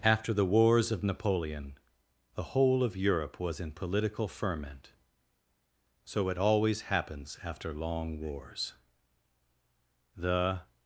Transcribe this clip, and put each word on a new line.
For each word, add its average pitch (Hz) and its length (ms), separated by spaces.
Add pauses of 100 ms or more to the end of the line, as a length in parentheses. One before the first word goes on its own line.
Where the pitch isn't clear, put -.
After 110 300
the 98 140
wars 113 440
of 95 120
Napoleon, 80 720 (560)
the - 240
whole 131 260
of 104 140
Europe 90 420
was 87 200
in 80 120
political 101 560
ferment. 78 680 (1120)
So 95 240
it 90 100
always 107 420
happens 76 640
after 82 280
long 80 480
wars. 73 540 (1400)
The 90 440 (240)